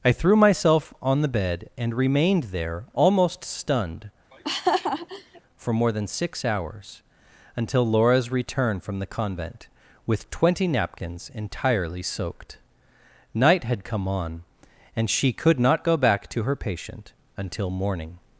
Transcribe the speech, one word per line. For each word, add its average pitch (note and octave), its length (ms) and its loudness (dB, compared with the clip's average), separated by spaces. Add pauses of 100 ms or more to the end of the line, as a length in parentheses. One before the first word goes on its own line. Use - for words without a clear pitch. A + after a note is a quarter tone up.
I B2+ 80 4
threw F3+ 240 4
myself F3+ 640 4
on C3+ 220 0
the D3+ 60 2
bed, F#2 380 -2 (120)
and A#2 160 -2
remained C#3 580 2
there, E2+ 420 -4
almost F3+ 520 2
stunned, G#2 640 -4 (1500)
for - 120 -4
more A#2 200 2
than G#2+ 160 -2
six - 380 -6
hours, G2+ 580 -6 (520)
until A#2+ 320 0
Laura's A#2+ 440 4
return B2 500 -2
from G2 180 -6
the G2 80 -6
convent F#2 600 -6 (400)
with - 240 -2
twenty F3+ 360 2
napkins F2+ 680 -4
entirely G2+ 680 -2
soaked. - 560 -8 (800)
Night C#3 300 4
had A2+ 200 -4
come G2 240 -2
on, E2+ 320 -4 (560)
and A2 140 -2
she C3 200 0
could D#3+ 280 2
not C3 260 2
go E3 100 2
back A#2+ 360 2
to A2+ 120 -2
her C3+ 120 -2
patient - 580 -8 (240)
until G2 320 -4
morning. F#2 520 -4 (200)